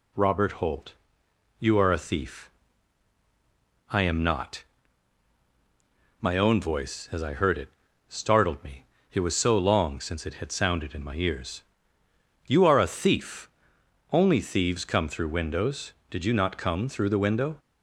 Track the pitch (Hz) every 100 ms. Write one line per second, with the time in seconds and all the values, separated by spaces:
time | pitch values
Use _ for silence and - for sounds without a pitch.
0 | _ - 98 95 101 - 85 71 - _
1 | _ _ _ _ _ _ 113 104 95 85
2 | - 82 65 - - _ _ _ _ _
3 | _ _ _ _ _ _ _ _ _ 104
4 | 92 82 82 73 - - _ _ _ _
5 | _ _ _ _ _ _ _ _ _ _
6 | _ _ 101 90 104 110 85 73 69 -
7 | - 85 78 71 98 76 67 _ _ _
8 | _ - - 110 90 71 71 69 _ _
9 | _ 101 87 - 123 107 90 107 80 69
10 | - 82 - - - - 95 87 73 76
11 | 71 73 90 67 64 - _ _ _ _
12 | _ _ _ _ - 143 180 135 90 -
13 | 135 - - - - _ _ _ _ _
14 | _ 156 196 131 - 101 87 87 - 104
15 | 78 - 80 85 80 82 117 143 - _
16 | _ 92 90 117 95 - 92 85 127 -
17 | 101 104 101 110 139 156 _ _